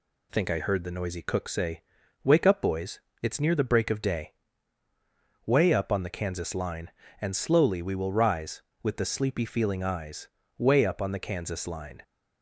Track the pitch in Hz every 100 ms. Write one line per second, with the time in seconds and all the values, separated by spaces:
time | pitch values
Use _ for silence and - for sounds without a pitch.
0 | _ _ _ 110 92 82 87 95 87 87
1 | 90 87 - 101 - - 85 82 _ _
2 | _ _ 135 160 185 202 95 80 87 -
3 | _ _ 117 - 151 165 131 117 110 107
4 | 101 82 76 _ _ _ _ _ _ _
5 | _ _ _ _ - 127 180 117 - 101
6 | 90 - 101 92 85 95 90 82 85 _
7 | - - 101 95 - 165 135 90 90 95
8 | 95 101 113 82 78 - _ _ 110 -
9 | 98 - 135 127 113 113 107 95 92 90
10 | 78 78 - _ _ - 120 143 101 -
11 | 98 98 - 92 82 85 - 82 76 69
12 | - _ _ _